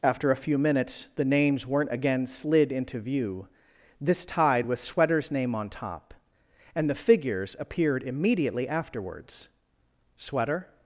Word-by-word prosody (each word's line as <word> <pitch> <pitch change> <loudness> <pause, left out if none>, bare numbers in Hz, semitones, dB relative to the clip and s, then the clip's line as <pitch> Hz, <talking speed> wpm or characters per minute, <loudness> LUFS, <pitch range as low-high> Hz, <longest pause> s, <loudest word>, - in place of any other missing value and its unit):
After 130 +2 +3
a - - +4
few 140 +2 -1
minutes 140 -3 0
the 150 - 0
names 140 -1 +3
weren't 140 0 0
again 130 +1 0
slid 150 +3 +2
into 130 -1 -4
view, 110 -6 -4 0.5
this 180 +4 +1
tide 140 -9 +3
with 125 0 -2
Sweater's 160 +4 +2
name 130 -4 -1
on 105 -1 -5
top, - - -11 0.6
and 155 -2 +1
the 140 - 0
figures 125 - +2
appeared 150 -7 -1
immediately 135 - 0
afterwards: 160 +1 -7 0.7
Sweater 150 +11 -3
140 Hz, 140 wpm, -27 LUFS, 125-155 Hz, 0.7 s, a